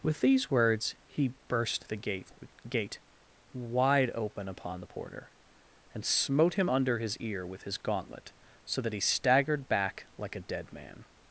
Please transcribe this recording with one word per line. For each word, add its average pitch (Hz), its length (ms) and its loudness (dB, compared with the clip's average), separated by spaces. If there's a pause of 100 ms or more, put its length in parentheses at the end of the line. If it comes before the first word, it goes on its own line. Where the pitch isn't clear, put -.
With 151 180 2
these 262 280 4
words 113 460 4 (120)
he 135 240 0 (160)
burst - 420 -2
the 113 60 -2
gate 98 380 -6 (340)
gate 113 320 -4 (540)
wide 127 640 2
open 104 320 -4
upon 92 340 -8
the 92 80 -12
porter, - 460 -10 (640)
and 110 100 -6
smote 156 500 2
him 185 140 2
under 127 300 2
his 110 200 -2
ear 98 280 -4
with 92 160 -10
his 98 160 -6
gauntlet - 540 -4 (360)
so - 120 -2
that 113 120 -2
he 104 80 -4
staggered 139 680 2
back 98 380 -2 (120)
like 104 160 -6
a 98 60 -6
dead 90 320 -8
man. 73 320 -14 (260)